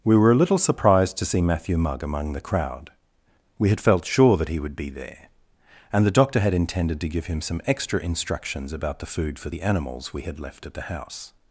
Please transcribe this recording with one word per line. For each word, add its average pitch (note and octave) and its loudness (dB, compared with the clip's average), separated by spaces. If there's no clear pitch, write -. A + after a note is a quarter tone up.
We A2 6
were A2 8
a A#2+ 6
little F3 4
surprised F#2+ 4
to - -2
see F2+ 0
Matthew E2+ 0
Mugg D2+ -2
among D2 -6
the C#2 -8
crowd. C#2+ -6
We G2+ 2
had G#2+ 0
felt F#2 2
sure B2+ 6
that D#2+ -2
he D#2+ -4
would D2 -8
be D2 -8
there; - -16
and G#2 4
the G2 2
Doctor C3 4
had G2+ 2
intended E2+ -2
to E2 -4
give D#2+ -4
him E2 -4
some E2+ -6
extra C3 -2
instructions D#2+ -6
about D2 -6
the - -10
food D2+ -6
for D2+ -10
the D#2+ -8
animals D2 -4
we C#2+ -8
had D2+ -10
left C#2 -14
at - -16
the - -10
house. - -12